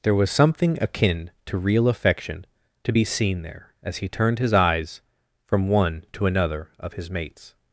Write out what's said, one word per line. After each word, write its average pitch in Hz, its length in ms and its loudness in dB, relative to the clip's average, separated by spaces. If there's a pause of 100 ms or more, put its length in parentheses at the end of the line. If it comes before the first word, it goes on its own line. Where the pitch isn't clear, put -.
There 104 120 4
was 101 160 2
something 160 500 2
akin 87 480 -2 (160)
to 95 140 -4
real 107 280 2
affection 92 600 -2 (360)
to 117 100 -2
be 113 120 4
seen 98 380 -2
there - 320 -16 (100)
as - 140 -8
he 98 100 -6
turned 113 320 0
his 120 140 0
eyes 85 480 2 (440)
from 98 220 0
one 87 460 0
to 104 120 -4
another 82 440 -2 (100)
of - 140 -10
his 85 180 -10
mates. - 440 -10 (180)